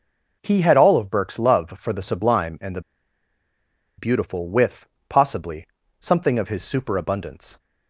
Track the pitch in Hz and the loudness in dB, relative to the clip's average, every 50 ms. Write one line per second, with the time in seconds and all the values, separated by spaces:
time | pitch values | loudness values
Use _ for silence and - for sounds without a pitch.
0 | _ _ _ _ _ _ _ _ _ - 202 202 165 170 143 135 147 196 185 123 | _ _ _ _ _ _ _ _ _ -2 0 2 4 6 6 8 8 6 6 4
1 | 104 98 - 101 95 - - - 113 123 123 92 85 - - - - 117 104 98 | 0 0 -2 -2 -2 -2 -4 0 2 4 4 2 0 -6 -16 -10 -8 -6 -6 -6
2 | 92 - 110 87 101 117 120 101 85 82 82 - 95 98 90 92 - _ _ _ | -4 -6 -4 -2 0 0 2 0 0 -4 -8 -10 -10 -8 -8 -10 -10 _ _ _
3 | _ _ _ _ _ _ _ _ _ _ _ _ _ _ _ _ _ _ _ - | _ _ _ _ _ _ _ _ _ _ _ _ _ _ _ _ _ _ _ -10
4 | - 113 123 110 95 - - 90 87 85 92 123 123 117 - - - _ _ _ | -4 -2 -2 -2 -2 -4 -6 -8 -8 -2 2 2 2 2 0 -12 -20 _ _ _
5 | _ _ - 135 143 - - 90 78 85 80 78 - _ _ _ _ _ _ _ | _ _ 2 2 2 2 -2 -10 -8 -10 -12 -12 -14 _ _ _ _ _ _ _
6 | - - 175 175 175 151 127 117 101 - 107 92 - - - 131 - - 98 92 | -2 0 0 2 2 0 0 0 -2 -4 -6 -8 -6 -6 -6 -6 -4 -2 -4 -4
7 | 82 95 98 101 85 78 69 - - - - _ _ _ _ _ _ | -2 -4 -4 -4 -6 -12 -14 -16 -18 -20 -20 _ _ _ _ _ _